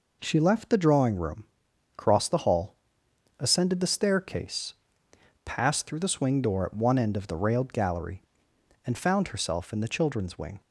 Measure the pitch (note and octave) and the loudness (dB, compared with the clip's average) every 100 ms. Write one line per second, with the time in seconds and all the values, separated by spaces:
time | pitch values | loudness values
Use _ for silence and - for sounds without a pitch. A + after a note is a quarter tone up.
0 | _ _ - D#3 E3 A3+ - A3+ D#3+ D3 | _ _ 0 2 4 2 0 2 6 6
1 | B2 F#2+ D#2+ D#2 - _ _ _ _ - | 4 2 -2 -6 -16 _ _ _ _ -2
2 | - G#2+ - E3 - F2 F2 _ _ _ | 4 4 4 0 2 2 0 _ _ _
3 | _ _ _ _ B2+ - F3+ F3+ - - | _ _ _ _ 0 2 2 0 -2 0
4 | G3+ F#3+ - - - - - - _ _ | 2 0 -2 -8 -6 -10 -10 -16 _ _
5 | _ - _ _ - - C3 D3 - D3+ | _ -20 _ _ -12 -2 0 -2 -6 -6
6 | F#3 - C3 C3+ A2+ F#2+ F2+ G2+ A#2 C3 | -4 -2 0 2 0 0 -2 0 2 2
7 | A2 G2+ G2+ E2 G#2 A#2+ C3 - F#2+ E2+ | 0 -2 -6 -2 0 0 -2 -2 0 -2
8 | E2 F#2 _ _ _ _ _ _ - A#2 | -6 -10 _ _ _ _ _ _ -6 -2
9 | F3+ G3 F#3 - - E2+ - G#2+ A2 - | 0 0 -2 -4 -4 -4 -4 -6 -4 -2
10 | D#3 A#2+ F#2 - D#2 G2+ _ | -2 -2 -6 -8 -12 -12 _